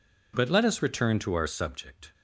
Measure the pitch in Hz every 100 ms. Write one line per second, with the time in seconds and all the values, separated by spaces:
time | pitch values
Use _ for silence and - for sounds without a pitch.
0 | _ _ _ - 123 185 233 - 139 -
1 | 117 107 - 85 76 - 80 - - -
2 | - _